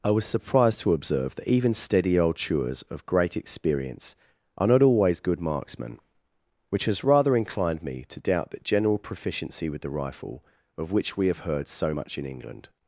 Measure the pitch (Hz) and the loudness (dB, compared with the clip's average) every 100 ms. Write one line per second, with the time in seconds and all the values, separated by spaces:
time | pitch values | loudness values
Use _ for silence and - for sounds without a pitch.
0 | - 107 - 113 - 135 117 - 101 80 | 2 2 0 -4 2 4 4 4 2 0
1 | - 71 65 - - 123 120 113 - 98 | 0 -2 -2 -6 0 2 2 0 2 2
2 | 90 90 85 82 - 76 62 67 - 76 | 4 4 2 0 -2 0 0 -6 -8 -12
3 | - 90 87 - - - 82 71 67 55 | -2 0 0 -2 -4 -2 0 0 -4 -8
4 | - - _ _ _ - 104 127 135 117 | -10 -10 _ _ _ -2 4 6 6 6
5 | 95 87 87 82 82 73 - - 58 57 | 4 2 -2 -2 -2 -4 -6 -10 -10 -12
6 | _ _ _ _ _ _ _ 101 - 101 | _ _ _ _ _ _ _ -2 0 0
7 | 127 143 139 120 107 - 85 80 78 64 | 4 4 4 2 0 -2 -2 -2 -6 -10
8 | 65 - 104 87 - - - 104 107 104 | -12 -6 0 0 -2 -10 -2 2 2 0
9 | - 95 - - - - 80 73 71 71 | -4 -8 -6 -6 -8 -6 -6 -6 -6 -6
10 | 69 - 50 64 _ _ _ - 80 101 | -6 -8 -12 -14 _ _ _ -10 -2 0
11 | - - 95 85 85 73 73 - 80 76 | 0 0 0 0 -4 -4 -2 -2 -2 -2
12 | - - 69 65 57 52 - _ | -6 -8 -8 -10 -14 -16 -20 _